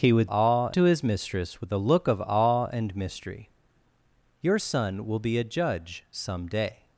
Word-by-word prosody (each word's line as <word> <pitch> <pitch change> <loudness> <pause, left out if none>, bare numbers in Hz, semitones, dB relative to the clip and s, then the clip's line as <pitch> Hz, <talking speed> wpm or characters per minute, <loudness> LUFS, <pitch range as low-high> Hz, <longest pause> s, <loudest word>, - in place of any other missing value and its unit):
He 125 - +7
would 115 -1 +3
awe 115 +4 +3
to 180 -1 +4
his 170 -4 +4
mistress 95 -6 -3
with - - -11
a 100 - 0
look 155 - +3
of 120 -6 +1
awe 120 +3 +3
and 110 -5 -4
mystery: 95 -4 -9 0.9
"Your 190 +6 +3
son 110 - -2
will 110 0 -1
be 115 +1 -1
a - - +2
judge 110 - -4
some 90 -1 -6
day." 105 +4 -4
115 Hz, 180 wpm, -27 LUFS, 100-120 Hz, 0.9 s, He